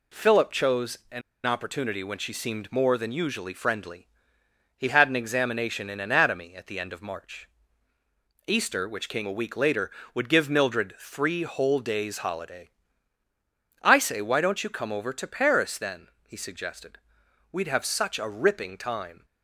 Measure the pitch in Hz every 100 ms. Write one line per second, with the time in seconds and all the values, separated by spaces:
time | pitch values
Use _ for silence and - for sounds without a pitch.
0 | _ - 214 208 143 - 139 123 120 -
1 | _ 120 - _ 123 120 113 147 123 101
2 | 95 101 - 110 123 110 101 127 131 123
3 | 113 135 160 113 92 92 123 107 90 87
4 | _ _ _ _ _ _ _ _ 127 143
5 | 143 127 113 127 123 117 117 - 101 101
6 | 101 143 151 90 85 90 - 95 90 90
7 | 101 92 - - - _ _ _ _ _
8 | _ _ _ _ - 220 - 98 95 104
9 | - 117 104 98 113 113 143 117 95 -
10 | - 123 120 160 143 147 135 113 95 -
11 | - - 147 175 160 - 135 143 117 104
12 | 104 101 95 82 82 90 85 _ _ _
13 | _ _ _ _ _ _ _ _ 190 277
14 | - 110 104 135 180 202 214 - 113 104
15 | 117 - - - 277 214 98 - 101 87
16 | - _ _ 107 - 85 90 - 80 -
17 | _ _ _ _ _ 175 170 131 - -
18 | 202 - 110 104 180 202 92 95 123 113
19 | 90 85 _ _